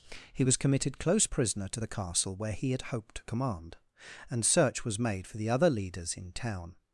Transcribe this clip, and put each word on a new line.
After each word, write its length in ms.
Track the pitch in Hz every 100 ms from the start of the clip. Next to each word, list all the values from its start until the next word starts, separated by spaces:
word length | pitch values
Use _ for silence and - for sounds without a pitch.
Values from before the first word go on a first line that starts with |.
| - - -
He 120 | -
was 140 | 131 -
committed 400 | 139 135 143 -
close 300 | 160 214
prisoner 440 | - - 113 107 95
to 120 | -
the 80 | 110
Castle 480 | - 90 87 98
where 180 | 95 110
he 180 | 107 135
had 200 | 127 -
hoped 240 | 120 - -
to 60 |
command, 520 | - 120 135 90 82 - _ _ - - -
and 160 | 123
search 400 | 110 180 131 -
was 140 | 120 104
made 280 | 120 95 90
for 100 | 110
the 120 | 107
other 220 | 127 175
leaders 460 | 113 95 90 85 -
in 160 | 92
town. 440 | - 120 95 85 - _